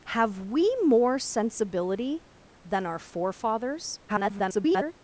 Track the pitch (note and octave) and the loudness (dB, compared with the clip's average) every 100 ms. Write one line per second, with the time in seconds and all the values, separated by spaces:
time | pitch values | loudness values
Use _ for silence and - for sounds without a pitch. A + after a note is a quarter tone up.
0 | - A#3 A3+ F#3+ F#3+ C4 G4 C5 E4+ A#3 | -4 0 0 -2 -2 2 2 4 6 6
1 | B3 C4 - A3+ A3 - G#3 F3+ F3+ G3 | 6 2 -2 -2 -2 -2 -4 -2 -2 -2
2 | B3+ D#4+ - - - - F3 F#3+ F3+ E3 | -4 -6 -10 -20 -20 -20 -4 -4 -2 -6
3 | - E3+ F#3 F#3 A3+ A3 B3 D#4 - - | -8 -4 -4 -2 -2 -2 -4 -6 -10 -12
4 | - G#3 G3+ G3+ G#3+ G#3 D4 F#4 D4 - | -4 -2 -2 0 -2 2 2 2 0 -6